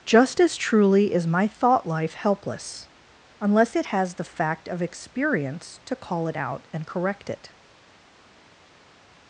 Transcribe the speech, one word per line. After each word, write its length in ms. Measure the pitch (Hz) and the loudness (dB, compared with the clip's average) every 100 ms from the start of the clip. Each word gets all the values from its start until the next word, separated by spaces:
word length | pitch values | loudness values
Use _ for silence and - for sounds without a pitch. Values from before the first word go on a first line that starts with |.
Just 340 | - 226 262 - | 6 6 6 4
as 180 | 349 - | 2 2
truly 560 | - 214 202 196 208 | 0 4 6 4 4
is 140 | 175 165 | 0 0
my 200 | 170 208 | 0 0
thought 400 | - 247 262 175 | 0 2 2 0
life 280 | 160 160 | -4 -4
helpless 720 | - 208 196 - 110 - - - _ _ - _ _ | -2 -2 -2 -4 -10 -12 -16 -20 _ _ -20 _ _
unless 340 | 202 214 233 | 0 2 2
it 120 | 339 | 0
has 300 | 320 196 185 | -2 -2 -4
the 100 | 180 | -6
fact 420 | 170 - 156 165 - | -12 -4 -4 -4 -8
of 160 | 175 | -6
experience 960 | 175 - - 247 302 208 139 160 - - | -6 -8 -12 -4 -2 -2 -4 -10 -14 -20
to 100 | - | -10
call 320 | 262 - 170 165 | -10 -6 -4 -4
it 100 | 156 | -6
out 300 | 131 139 - | -8 -10 -10
and 120 | 160 | -10
correct 460 | 156 180 185 202 - | -8 -6 -4 -6 -10
it. 200 | 110 - - _ _ _ _ _ _ _ _ _ _ _ _ _ _ _ _ | -12 -14 -20 _ _ _ _ _ _ _ _ _ _ _ _ _ _ _ _